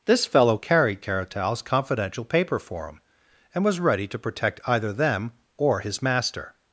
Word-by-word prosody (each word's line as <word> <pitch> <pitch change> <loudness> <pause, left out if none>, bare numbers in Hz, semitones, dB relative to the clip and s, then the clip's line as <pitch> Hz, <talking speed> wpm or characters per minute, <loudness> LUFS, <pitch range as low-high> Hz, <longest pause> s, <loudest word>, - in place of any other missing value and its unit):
This 235 +3 +5
fellow 115 -3 +5
carried 110 - +2
Caratal's 100 +3 -3
confidential 115 -5 -2
paper 165 +8 +1
for - - -10
him, - - -20 0.5
and 180 +3 -1
was 200 -4 +1
ready 100 - +2
to - - -8
protect - - -3
either 110 -4 0
them 120 -5 -1 0.2
or 145 -9 +2
his 105 0 -5
master. 125 -3 -1
120 Hz, 160 wpm, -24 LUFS, 100-155 Hz, 0.5 s, This